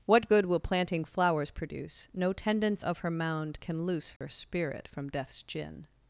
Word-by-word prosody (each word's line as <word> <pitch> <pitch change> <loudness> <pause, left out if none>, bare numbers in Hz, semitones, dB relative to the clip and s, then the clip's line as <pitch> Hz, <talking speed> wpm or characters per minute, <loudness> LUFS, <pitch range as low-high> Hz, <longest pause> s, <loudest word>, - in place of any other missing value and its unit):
What 225 +3 +8
good 210 -2 +7
will 175 -2 +2
planting 180 -3 +1
flowers 155 -2 +2
produce? 160 - -7
No 185 0 +2
tendance 215 0 +1
of 175 -1 -1
her 170 - -2
mound 160 -2 -2
can 165 0 -3
loose 170 -4 -1
Her - - -10
spirit 170 -6 -4
from 140 -1 -7
Death's 135 -1 -5
gin. 75 0 -8
170 Hz, 175 wpm, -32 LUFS, 155-185 Hz, -, What